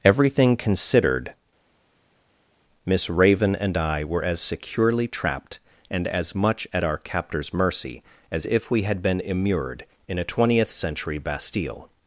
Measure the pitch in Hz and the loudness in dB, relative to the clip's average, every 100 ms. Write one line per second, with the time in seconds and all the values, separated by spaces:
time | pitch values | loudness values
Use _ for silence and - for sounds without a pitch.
0 | 98 117 139 143 127 120 - 95 - 123 | 4 4 2 4 4 4 0 2 4 4
1 | 69 65 62 - _ _ _ _ _ _ | 4 -2 -6 -16 _ _ _ _ _ _
2 | _ _ _ _ _ _ _ _ - 92 | _ _ _ _ _ _ _ _ -2 0
3 | - 85 92 98 101 98 98 85 80 76 | 0 4 6 6 2 2 -2 0 -2 -2
4 | 76 85 85 85 - 80 - - 113 117 | -2 -2 -2 -2 -2 -4 -6 2 2 2
5 | 120 - - 139 _ - _ _ _ 92 | -2 -2 -4 -4 _ -18 _ _ _ -4
6 | 90 - - 98 104 110 - 90 82 78 | -2 -2 -4 0 0 0 -4 -2 -2 -4
7 | - 87 - 78 73 90 92 - - 60 | -4 -6 -4 -6 -4 0 2 0 -6 -10
8 | _ _ _ 82 - 113 - 117 101 98 | _ _ _ -6 -2 -2 0 -2 0 -2
9 | 95 92 - 92 98 87 65 65 - _ | 0 -2 -2 0 0 0 -2 -10 -16 _
10 | - 90 87 - 117 117 110 - 82 76 | -8 -6 -4 0 2 4 2 -2 -4 -4
11 | - 76 76 73 - 104 71 57 - _ | -6 -6 -6 -6 -4 -4 -6 -8 -16 _